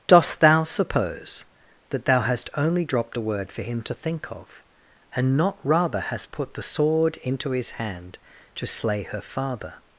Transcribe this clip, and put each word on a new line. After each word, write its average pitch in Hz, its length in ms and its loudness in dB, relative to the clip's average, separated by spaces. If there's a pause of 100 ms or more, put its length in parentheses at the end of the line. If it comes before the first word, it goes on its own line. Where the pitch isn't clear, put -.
Dost - 340 8
thou 160 220 8
suppose - 800 -2 (440)
that 127 160 -4
thou 127 160 4
hast 120 340 -2
only 165 300 0
dropped 123 320 -2
a 120 60 -2
word 104 300 -2
for 107 120 -8
him 117 200 -4
to 120 120 -6
think 160 380 -6
of, - 320 -16 (520)
and 131 220 2
not 180 260 0
rather 147 360 0
hast - 320 -6
put - 220 -8
the - 100 -6
sword 160 580 0
into 131 320 -4
his 127 200 -2
hand 92 480 -8 (380)
to 123 100 -6
slay 104 360 -2
her 98 180 -8
father? 127 540 -6 (240)